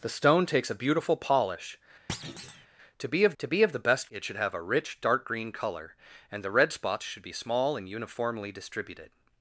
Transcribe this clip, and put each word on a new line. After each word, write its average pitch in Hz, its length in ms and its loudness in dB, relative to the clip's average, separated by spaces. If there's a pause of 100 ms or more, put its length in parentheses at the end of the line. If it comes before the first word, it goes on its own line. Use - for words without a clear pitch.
The 117 80 -4
stone 170 380 4
takes 131 240 0
a 107 40 -2
beautiful 151 400 2
polish. 107 640 0 (1200)
To - 100 -6
be 165 160 4
of 185 140 4
to 139 100 -6
be 180 160 4
of 180 120 4
the 123 60 -4
best 120 300 2
it 104 140 -10
should 101 140 -8
have 101 160 0
a 85 80 -4
rich 117 400 -2
dark 135 240 2
green 113 260 -6
color 85 440 -6 (360)
and 101 120 -8
the 98 80 -4
red 139 200 6
spots 101 320 -2
should - 200 -12
be 90 100 -12
small 131 420 0
and 95 140 -8
uniformly 113 640 -4
distributed. 92 580 -10 (280)